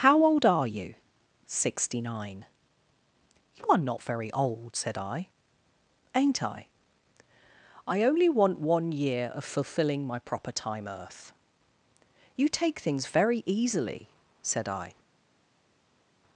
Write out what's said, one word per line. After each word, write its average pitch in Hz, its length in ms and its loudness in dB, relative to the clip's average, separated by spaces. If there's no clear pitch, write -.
"How 302 240 6
old 311 220 4
are 165 180 4
you?" 107 300 -6
"Sixty - 560 -4
nine." 104 460 -8
"You - 100 -4
are 330 80 6
not 131 240 -2
very 117 320 -4
old," 117 420 -2
said - 220 -4
I. 107 300 -6
"Ain't 269 260 2
I? - 260 -6
I 202 180 0
only 330 260 4
want 202 320 4
one 165 320 2
year 127 420 0
of 147 80 -8
fulfilling 147 640 -2
my 120 100 -4
proper - 360 -8
time 107 340 -6
earth." 92 460 -14
"You 277 100 2
take 330 320 -2
things 139 280 -2
very 220 380 2
easily," 202 600 -2
said 107 280 -4
I. 95 240 -6